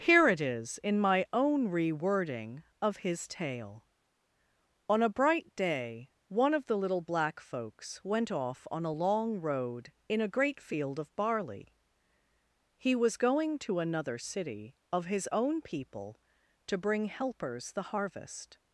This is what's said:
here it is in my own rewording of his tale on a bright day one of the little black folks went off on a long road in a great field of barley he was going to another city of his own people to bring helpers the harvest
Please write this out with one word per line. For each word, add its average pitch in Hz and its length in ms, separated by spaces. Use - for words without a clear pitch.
here 339 260
it 180 140
is 120 420
in 208 160
my 190 320
own 277 360
rewording 160 960
of 208 240
his 175 220
tale 117 580
on 220 140
a 233 60
bright 294 460
day 127 540
one 262 280
of 285 100
the 226 100
little 190 260
black 160 380
folks - 640
went 220 280
off 131 400
on 165 120
a 165 80
long 202 520
road 127 500
in 220 140
a 214 80
great 277 320
field 143 380
of 151 180
barley 208 580
he 254 180
was 233 220
going 294 420
to 180 200
another 160 380
city 117 600
of 175 180
his 196 260
own 285 280
people 110 540
to 202 100
bring 214 280
helpers 185 680
the - 180
harvest - 680